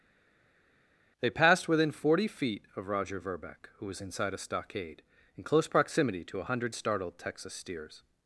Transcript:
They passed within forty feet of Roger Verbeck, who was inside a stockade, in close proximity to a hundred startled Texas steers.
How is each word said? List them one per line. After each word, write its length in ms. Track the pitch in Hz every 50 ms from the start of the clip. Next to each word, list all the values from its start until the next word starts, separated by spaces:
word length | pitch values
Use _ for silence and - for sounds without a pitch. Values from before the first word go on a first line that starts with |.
| _ _ _ _ _ _ _ _ _ _ _ _ _ _ _ _ _ _ _ _ _ _ _ _
They 100 | - 120
passed 380 | - - 156 165 180 175 - -
within 220 | 165 156 160 156
forty 360 | 135 - - 151 160 180 214
feet 400 | 208 - - 143 120 104 92 _ _ _
of 120 | 113 98 95
Roger 300 | 104 98 98 - 98 92
Verbeck, 500 | 85 98 90 78 - 76 - _ - - _ _
who 80 | 110
was 140 | 98 92 -
inside 340 | 98 95 - - 107 98 95
a 40 | 92
stockade, 640 | - - 101 92 - _ - 107 87 80 78 - _ _ _ _ _ _ _
in 60 | -
close 240 | 98 - 147 160 156
proximity 600 | - - 160 143 - - - 151 120 95 87 80
to 140 | - - 98
a 60 |
hundred 340 | 87 120 127 120 120 117 117
startled 440 | - - 117 107 98 92 87 -
Texas 360 | - - 98 - - - 95 -
steers. 500 | - - - 90 80 78 76 - - _ _ _ _ _